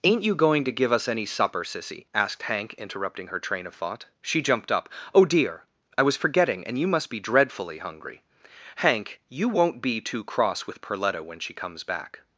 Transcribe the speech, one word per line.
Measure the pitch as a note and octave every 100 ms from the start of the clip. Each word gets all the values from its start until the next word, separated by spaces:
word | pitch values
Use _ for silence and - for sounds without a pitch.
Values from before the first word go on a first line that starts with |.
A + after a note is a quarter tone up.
Ain't | F3+ A3+
you | G#3+
going | E3+ D#3+ D3+
to | C3
give | A#2 B2+
us | A#2 -
any | A2+ G#2
supper, | - G2+ F#2
sissy?" | E2+ F2 - - -
asked | G#2+ G2+ -
Hank, | - G#2+ A2
interrupting | - G#2 G2 F#2+ - F#2
her | F#2
train | - F#2+ F2+
of |
thought. | - E2+ A2 - _
She | - D#3+
jumped | C#3 A#2+ -
up." | G2 - - -
Oh | G3
dear! | F3+ E3+ G#2+ E2 _ _ _ -
I |
was | C#3 -
forgetting, | D#3+ E3+ D#3 F#2 F2+
and | B2
you | F3+
must | E3 -
be | A2
dreadfully | F#2+ B2 C3+ - F2 D#2
hungry, | F2 D#2 C2 - _ _ - - - -
Hank, | E3+ A#2 G2+ - _
you | B2+ A#3+
won't | G3 E3+ A#2+
be | B2+ A2+
too | - A#2+
cross | G2+ - A2 F2 -
with | -
Perletta | - G2+ G2 F2
when | D#2+ E2
she | -
comes | - F2+ E2
back?" | - F2 - - _